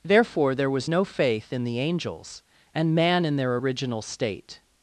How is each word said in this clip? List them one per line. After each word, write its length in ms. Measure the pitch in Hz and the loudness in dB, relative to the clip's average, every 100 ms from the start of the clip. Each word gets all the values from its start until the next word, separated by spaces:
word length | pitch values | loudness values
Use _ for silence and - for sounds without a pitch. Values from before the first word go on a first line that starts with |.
Therefore 520 | 165 208 233 180 139 | 6 4 4 2 2
there 160 | 131 139 | 2 0
was 180 | 135 131 | 0 0
no 160 | 170 | 0
faith 480 | 196 - 139 110 - | 0 0 2 2 -4
in 140 | 127 | -6
the 120 | 120 120 | -4 -2
angels 640 | 147 175 113 82 92 - _ _ _ | -2 -2 -6 -10 -16 -20 _ _ _
and 200 | - 160 | -2 0
man 300 | 160 170 180 | 2 2 2
in 120 | 165 143 | 0 0
their 200 | 127 | 0
original 480 | 123 131 131 131 113 | 0 -2 -2 -4 -6
state. 580 | - - 117 90 - - _ _ | -8 -4 -4 -4 -12 -20 _ _